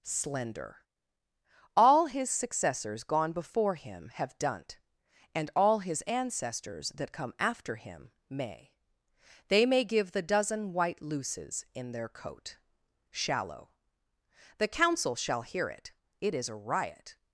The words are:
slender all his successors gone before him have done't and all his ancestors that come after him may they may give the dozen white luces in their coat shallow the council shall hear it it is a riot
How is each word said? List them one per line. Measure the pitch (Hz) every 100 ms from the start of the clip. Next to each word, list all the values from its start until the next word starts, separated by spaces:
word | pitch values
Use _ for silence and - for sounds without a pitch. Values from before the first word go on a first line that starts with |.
slender | - - 151 139 117 98 57 - _ _ _ _ _ _ _ _ _ -
all | 240 294 330
his | 254 254
successors | - 240 - 165 127 107 110
gone | - 156 160
before | 165 - 226 208
him | 160 123 90 80
have | - 135 -
done't | 143 98 - - _ _ _ _ _ 160
and | 151 -
all | 202 220
his | 185 156
ancestors | - 240 254 - 120 113 - 85 - 143
that | 143
come | - 123 -
after | 214 240 - 110
him | 104 85 65 _ _
may | 135 120 65 _ _ _ _ _ _ _ - _
they | 202 247
may | 254
give | 208 220 185
the | 202
dozen | 165 208 208 214 208
white | 175 175 170
luces | 170 147 131 - 76 - -
in | - 123
their | 117 113
coat | - - 65 - - _ _ _ _ _
shallow | - - 131 95 69 - _ _ _ _ _ _ _ - _
the | 214
council | - 339 339 139 120
shall | - 123
hear | - 196 220
it | - - _ _ _
it | 202
is | 143 120
a | 107
riot | 104 170 113 76 - - _